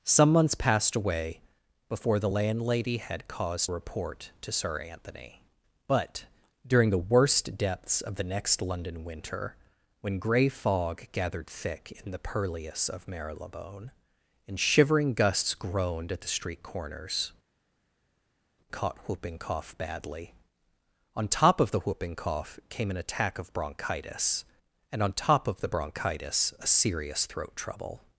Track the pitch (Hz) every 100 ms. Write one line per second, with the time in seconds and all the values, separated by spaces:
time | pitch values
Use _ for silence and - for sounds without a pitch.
0 | - - 151 165 160 - 127 107 - 117
1 | 101 82 80 - - _ _ _ _ 113
2 | 123 104 101 101 104 113 117 120 120 117
3 | - 85 - - 90 87 - 85 - 110
4 | 85 73 - _ - - 90 76 82 82
5 | - - 62 - _ _ _ _ - 131
6 | - - - _ _ _ 123 123 110 95
7 | 92 123 135 - - 98 98 92 - -
8 | - 95 90 98 - - 92 90 85 85
9 | 82 80 - 95 101 - - _ _ _
10 | 104 95 110 117 135 - 107 95 85 82
11 | - - 90 85 78 - - 76 - -
12 | 101 90 - 110 98 82 78 - - 98
13 | - 87 78 78 85 85 85 101 120 _
14 | _ _ _ _ - 98 - - 143 156
15 | 147 113 104 95 - - 92 95 90 82
16 | 85 90 - - 90 82 - 92 76 76
17 | 78 - - - _ _ _ _ _ _
18 | _ _ _ _ _ _ _ - 98 -
19 | - 95 87 82 - 80 - - 82 82
20 | 76 76 85 - _ _ _ _ _ _
21 | _ - 107 - 160 185 131 123 101 -
22 | 87 87 92 78 - - _ - 101 92
23 | - - 104 - 90 - 76 73 - 80
24 | - - - - - _ _ _ _ 110
25 | 101 - - 143 - 95 98 82 78 -
26 | - 78 - - - - - - 110 82
27 | 73 73 - - - - - - - -
28 | _